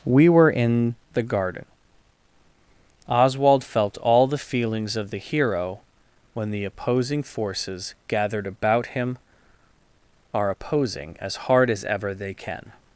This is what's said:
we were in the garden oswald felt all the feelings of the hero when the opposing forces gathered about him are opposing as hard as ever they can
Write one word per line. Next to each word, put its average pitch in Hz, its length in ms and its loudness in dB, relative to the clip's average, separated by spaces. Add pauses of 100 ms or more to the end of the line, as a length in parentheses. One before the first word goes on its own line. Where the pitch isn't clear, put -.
we 135 260 6
were 165 200 8
in 117 460 2 (180)
the 123 100 -2
garden 101 420 -4 (1400)
oswald 135 560 4
felt 104 380 -2
all 123 260 4
the 143 100 -4
feelings 110 580 -4
of 104 140 -6
the 104 80 -8
hero 98 640 -2 (540)
when 107 180 -6
the 101 120 -6
opposing 127 600 -2
forces 95 720 -8 (120)
gathered 104 400 -4
about 110 400 -2
him 123 300 -4 (1160)
are 104 180 -2
opposing 95 720 -4
as 95 140 -8
hard 127 340 2
as 101 160 -4
ever 101 280 -2
they 98 200 -8
can - 400 -12 (220)